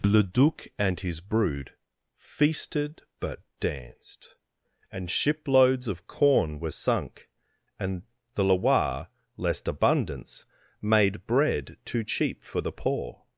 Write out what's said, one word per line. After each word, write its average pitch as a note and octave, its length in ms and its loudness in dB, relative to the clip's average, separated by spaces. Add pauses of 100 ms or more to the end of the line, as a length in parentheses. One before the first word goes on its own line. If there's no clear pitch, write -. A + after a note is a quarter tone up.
le G#2 200 6
duc B2 440 2 (120)
and F#2+ 220 0
his E2+ 200 -4
brood F#2 520 -2 (420)
feasted - 880 -4 (160)
but D2+ 220 -6 (180)
danced, - 760 -8 (560)
and F#2 200 -6
shiploads C3 760 2
of F#2+ 200 -4
corn G2 520 2
were D#2 120 -2
sunk E2+ 600 -2 (500)
and F#2+ 240 -4 (320)
the G2+ 100 0
Loire F#2 640 0 (280)
lest F2 300 -2
abundance F2 800 -2 (360)
made G#2 460 2
bread A2 580 0
too A#2 180 -2
cheap - 400 -4
for - 180 -2
the D#2+ 100 -4
poor! F2+ 540 -6 (140)